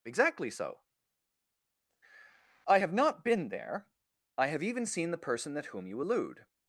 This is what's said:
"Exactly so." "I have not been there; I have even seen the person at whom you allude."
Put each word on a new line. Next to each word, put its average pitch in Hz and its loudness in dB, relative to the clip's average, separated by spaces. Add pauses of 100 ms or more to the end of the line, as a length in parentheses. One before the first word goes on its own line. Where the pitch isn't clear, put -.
"Exactly 185 0
so." - -8 (1900)
"I 196 8
have 190 4
not 277 2
been 202 2
there; 98 -8 (480)
I 131 4
have 147 -2
even 240 -2
seen 170 -2
the 170 -4
person 143 -4
at 147 -8
whom 92 -10
you 104 -8
allude." 147 -4 (220)